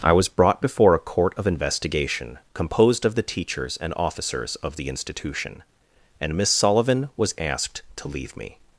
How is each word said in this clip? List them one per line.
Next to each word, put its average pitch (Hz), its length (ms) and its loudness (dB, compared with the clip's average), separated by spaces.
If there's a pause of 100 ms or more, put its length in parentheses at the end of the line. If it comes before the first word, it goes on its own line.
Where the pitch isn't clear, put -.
I 82 100 6
was 92 160 6
brought - 340 4
before 104 320 6
a 80 40 4
court - 380 0
of 98 100 -4
investigation 71 920 -2 (160)
composed 113 500 2
of 110 120 0
the 113 60 0
teachers - 600 -6
and 82 160 -4
officers 80 640 -4
of 76 140 -6
the 69 120 -6
Institution, - 760 -8 (580)
and 78 140 -2
Miss 98 160 0
Sullivan 123 680 2
was 104 180 0
asked - 460 -6 (140)
to - 120 -12
leave 69 280 -10
me. 50 240 -14 (180)